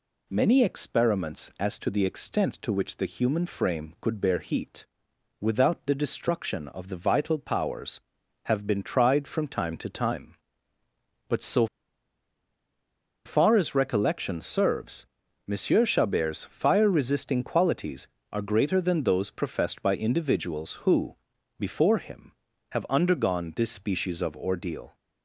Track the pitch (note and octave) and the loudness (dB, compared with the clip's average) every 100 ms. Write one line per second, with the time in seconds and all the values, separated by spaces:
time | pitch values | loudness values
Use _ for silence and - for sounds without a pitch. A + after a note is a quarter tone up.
0 | _ _ _ G2 C#3+ C4 A#3 - - A#2+ | _ _ _ 0 4 4 4 -2 -2 2
1 | A#2 G2 D#2+ - - - G#2 - - G2+ | 4 2 -2 -6 -14 -4 -4 -2 -2 0
2 | F#2+ - - - F3+ - - G2 F#2+ - | 0 -2 -4 0 0 -2 -4 -2 -2 -4
3 | F#2+ - B2 D#3+ F3 - G2+ E2 D#2 - | -6 -2 0 0 -4 -2 -2 0 -6 -4
4 | A2+ G#2+ F#2 F2+ - C3+ - - - _ | -4 0 0 0 -2 -4 -4 -14 -18 _
5 | _ _ _ _ G#2+ A2 C#3 F3 - C#3 | _ _ _ _ -2 4 2 2 -2 -2
6 | D3 - - E3+ - E2 D2 - F#2 F2+ | -2 -2 -4 -4 -4 -6 -8 -10 -8 -4
7 | F#2+ A#2 - D#3 - G#2 D#2 A#1 B1+ - | 0 0 0 -4 -2 -2 -2 -4 -10 -12
8 | _ _ _ _ - G#2+ G#2 G2 - - | _ _ _ _ -2 0 2 -2 2 4
9 | B2 C#3+ C#3 - D3+ - E2+ E2 G2+ - | 4 2 0 -6 -4 -2 -4 -4 -8 -2
10 | A#2 D#2+ C2 - _ _ _ _ _ _ | -2 -2 -8 -20 _ _ _ _ _ _
11 | _ _ _ A2+ - C3 A2+ _ _ _ | _ _ _ -4 0 2 2 _ _ _
12 | _ _ _ _ _ _ _ _ _ _ | _ _ _ _ _ _ _ _ _ _
13 | _ _ - - F3+ A3+ D#3 C#3 C3 A2 | _ _ -2 4 6 4 4 0 2 2
14 | A#2 E3+ - F2 - - G3 C2+ - - | 0 -2 -4 -6 -4 0 2 0 -6 -14
15 | - _ _ _ - G2+ - F#3 A#3+ - | -14 _ _ _ -6 -6 2 2 4 2
16 | A2 F2+ D#2+ D#2 - - C#3 F#3 G#3+ E3+ | 2 0 -2 -4 -12 -2 2 4 4 2
17 | B2 C#3 - B2+ - E3+ F#3 - D#2 C2 | 2 -2 0 -2 2 2 2 0 -4 -8
18 | - _ _ G#2+ G2+ G#2+ D3 F#3+ F3 E3+ | -10 _ _ -6 0 2 2 0 2 0
19 | A2+ F#2 G2 - C#3 - E2+ - G2 G2+ | 2 2 0 -4 -4 0 -2 0 0 0
20 | A2 C#3+ D3 G2 - D2+ D#2+ - - D3 | 0 0 0 0 0 -6 -6 -4 2 2
21 | D#2 - _ _ _ _ G2+ - E3+ A3 | 0 -10 _ _ _ _ -8 2 2 2
22 | - A#1+ - _ _ _ _ A#2+ - C3+ | -2 -16 -18 _ _ _ _ -6 0 2
23 | F3+ E3 A2 F2+ E2+ D#2+ A#2 - - F#2 | 2 2 2 0 -4 -2 -2 -2 -4 -2
24 | F#2 E2+ E2+ D2 E2+ F#2 F2+ D2 A#1+ _ | -4 -4 -4 -4 -4 -2 -4 -6 -10 _
25 | _ _ | _ _